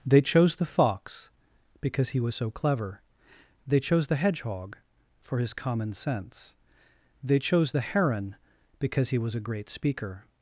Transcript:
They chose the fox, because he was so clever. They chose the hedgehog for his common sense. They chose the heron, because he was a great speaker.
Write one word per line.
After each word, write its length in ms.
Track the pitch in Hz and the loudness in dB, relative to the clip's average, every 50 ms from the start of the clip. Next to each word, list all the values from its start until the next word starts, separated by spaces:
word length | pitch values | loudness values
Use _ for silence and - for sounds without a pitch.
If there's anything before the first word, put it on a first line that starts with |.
| _ | _
They 180 | 123 135 143 | 8 6 6
chose 340 | 139 - - 170 175 175 - | 6 6 4 6 6 6 2
the 100 | - 170 | -2 -6
fox, 640 | - - - 147 117 98 101 _ - - - - - _ _ _ _ _ _ _ _ _ _ | -2 2 2 2 2 2 -4 _ -16 -16 -16 -18 -20 _ _ _ _ _ _ _ _ _ _
because 300 | - 135 - - 131 - | -6 -4 0 0 -2 0
he 100 | - 127 | 0 -2
was 160 | 120 117 110 | -2 -2 -2
so 160 | - 120 110 | -4 -6 -6
clever. 520 | - - - 151 143 117 107 95 101 - _ _ _ _ _ _ - - - _ _ _ _ | -4 -2 0 0 0 0 -4 -8 -10 -14 _ _ _ _ _ _ -20 -20 -20 _ _ _ _
They 120 | 135 143 139 | 0 0 2
chose 280 | - - 170 170 151 | 2 2 2 2 2
the 80 | - 156 | 0 0
hedgehog 640 | 135 165 202 175 - - 117 98 92 92 98 - - _ _ _ _ _ _ _ _ | 0 2 0 0 -2 -6 -8 -8 -8 -8 -12 -14 -18 _ _ _ _ _ _ _ _
for 180 | _ - 135 120 | _ -4 -2 -2
his 120 | 120 113 | -2 -2
common 400 | - - - 131 120 113 110 110 | -4 -6 -6 -4 -2 -2 -4 -4
sense. 640 | 101 - - 151 131 101 90 - - - - - _ _ _ _ _ _ _ _ _ _ _ _ _ _ | -6 -6 -4 -4 -4 -4 -6 -10 -16 -18 -20 -20 _ _ _ _ _ _ _ _ _ _ _ _ _ _
They 160 | - 127 139 | 0 2 2
chose 360 | 139 - - 180 170 165 139 | 2 4 2 2 4 2 2
the 80 | - 143 | 0 -2
heron, 560 | 117 - - 202 185 147 113 104 98 98 101 _ _ _ _ _ _ _ _ _ | -4 0 0 2 2 2 2 0 -4 -6 -10 _ _ _ _ _ _ _ _ _
because 320 | - 131 - 139 127 - | -6 -2 0 0 0 0
he 80 | 131 120 | 0 -2
was 160 | 113 117 107 | -2 -2 -4
a 60 | 117 | -6
great 280 | 104 117 113 104 104 - | -6 -6 -8 -8 -8 -10
speaker. 600 | - - - 143 135 - 113 98 95 98 _ _ _ _ | -10 -4 -2 -2 -2 -2 -8 -10 -10 -12 _ _ _ _